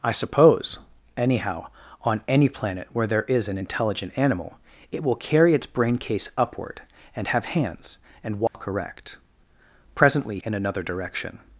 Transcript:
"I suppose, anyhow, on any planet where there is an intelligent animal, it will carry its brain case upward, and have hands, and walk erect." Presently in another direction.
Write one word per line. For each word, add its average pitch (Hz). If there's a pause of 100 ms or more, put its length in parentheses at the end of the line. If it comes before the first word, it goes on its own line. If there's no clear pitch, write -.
"I 117
suppose, - (360)
anyhow, 104 (340)
on 110
any 139
planet 92
where 113
there 107
is 120
an 98
intelligent 98
animal, 113 (320)
it -
will 123
carry 165
its 147
brain 120
case -
upward, - (340)
and 107
have -
hands, - (260)
and 107
walk -
erect." - (760)
Presently 135
in 107
another 98
direction. 90 (200)